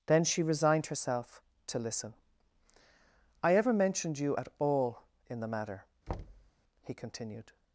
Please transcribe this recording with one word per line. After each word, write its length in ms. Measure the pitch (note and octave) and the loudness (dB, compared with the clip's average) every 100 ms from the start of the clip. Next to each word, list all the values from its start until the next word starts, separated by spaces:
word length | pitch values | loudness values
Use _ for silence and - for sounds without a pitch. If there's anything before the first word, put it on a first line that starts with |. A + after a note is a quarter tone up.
| - | 4
Then 160 | D#3 | 4
she 200 | E3 - | 4 2
resigned 440 | D#3+ D3+ D#3 D#3 D3+ | 0 4 4 4 0
herself 540 | D3 - B2 A#2+ - _ _ - | -6 -2 -4 -4 -20 _ _ -8
to 120 | B2+ | -6
listen. 340 | A2+ - G#2+ A2 _ _ _ _ _ _ _ _ _ _ _ _ | -4 -6 -10 -14 _ _ _ _ _ _ _ _ _ _ _ _
"I 120 | E3+ | 4
ever 180 | G3 A#3 | 4 4
mentioned 460 | G#3+ F#3+ F#3+ E3 C#3 | 4 2 0 -4 -2
you 160 | C#3+ | 0
at 140 | - - _ | 0 -4 _
all 440 | C#3+ C#3+ B2 - _ _ _ | 0 2 0 -4 _ _ _
in 120 | A#2+ | -8
the 80 | A2+ | -4
matter," 380 | A2 G#2+ G2 - _ - - - - _ _ _ _ | -4 -6 -10 -14 _ -10 -10 -10 -20 _ _ _ _
he 100 | - | -14
continued. 580 | B2 A#2 - A2+ G#2+ - _ _ | -12 -12 -10 -10 -12 -16 _ _